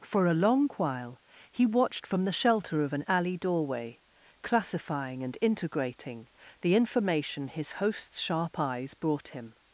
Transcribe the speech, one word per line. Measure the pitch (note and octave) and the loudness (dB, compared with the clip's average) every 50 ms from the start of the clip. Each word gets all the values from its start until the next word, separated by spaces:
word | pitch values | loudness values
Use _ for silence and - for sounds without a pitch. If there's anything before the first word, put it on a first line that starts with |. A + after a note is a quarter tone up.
For | - - - G3+ F#3 | -8 0 2 4 4
a | F3 E3 | 4 4
long | D#3+ F#3 G#3+ B3 C4+ C#4+ C#4 - | 4 4 4 4 4 2 2 0
while | - F3+ C#3+ C3 B2 B2 A#2+ B2 _ _ _ - - - - | 0 0 0 0 -4 -6 -10 -14 _ _ _ -20 -20 -20 -12
he | _ - B3 | _ 2 2
watched | A3+ G#3+ B3 B3 - - - - | 4 6 4 2 2 0 -6 -4
from | - - F3+ F#3 | -2 0 0 0
the | G3 | 0
shelter | F3+ - - A#3+ A3+ G#3+ - - E3 D3+ | 0 2 4 4 4 4 0 0 0 0
of | D3 C#3 | 0 0
an | C#3+ C#3 C#3+ | -2 -4 0
alley | - F#3 F3+ F3 F3+ F3+ | 0 0 2 2 0 -4
doorway, | E3+ - F#3 F3 E3 D#3 C#3 C3 A#2+ A#2 A#2 A#2 _ _ _ _ _ - - _ _ | -2 -2 0 0 0 0 0 -2 -4 -4 -6 -10 _ _ _ _ _ -20 -20 _ _
classifying | - - A#3+ A3+ F#3 - - E3 - - D#3 C#3+ C3+ C3 C3 B2+ | -4 0 0 0 0 0 -4 -4 -4 -4 -4 -4 -4 -6 -6 -6
and | C3 B2+ B2 - | -6 -6 -2 0
integrating | - A3 A3 - - D#3+ - D#3 C3+ B2+ B2 - - C#3 A#2+ A2+ B2+ - _ - - - - _ | 2 2 2 0 -2 -4 -2 -2 -2 -2 -4 -8 -12 -10 -10 -12 -14 -18 _ -20 -20 -20 -18 _
the | - F3 F3+ | 2 4 4
information | A3+ A#3+ - - B3 G#3 F#3+ E3 D3+ D3 - - C#3+ C#3 | 4 4 4 2 0 2 2 2 0 0 -2 -6 -6 -6
his | C3+ - D#3+ D3 - - | -6 -6 -6 -6 -6 -4
host's | - G3 G#3+ G#3+ - - - - - | -2 -2 -2 -2 -2 -8 -6 -4 -4
sharp | - - F3 D#3+ E3 D#3+ - | -2 0 0 0 0 -2 -2
eyes | - D3+ C3+ B2+ B2 B2+ C3+ - | -2 -2 -2 -2 -4 -6 -8 -8
brought | _ - D#3 D3+ C#3+ - - | _ 0 0 0 0 -4 -10
him. | - C3 A#2 A2+ A2+ _ _ _ | -12 -10 -12 -12 -16 _ _ _